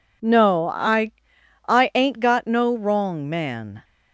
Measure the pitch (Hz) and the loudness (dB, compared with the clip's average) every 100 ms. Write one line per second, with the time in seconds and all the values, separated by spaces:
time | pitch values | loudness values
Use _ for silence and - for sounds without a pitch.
0 | _ _ 226 233 208 175 165 - 202 220 | _ _ 2 6 6 2 -2 -4 -2 -2
1 | 220 _ _ _ _ _ - 233 254 254 | -4 _ _ _ _ _ 0 2 2 2
2 | 269 226 240 240 - 233 240 240 202 208 | 0 0 0 0 -2 -2 0 -2 -2 -2
3 | 202 165 143 170 151 117 107 104 _ _ | -2 -6 -6 -4 -4 -6 -10 -14 _ _
4 | _ | _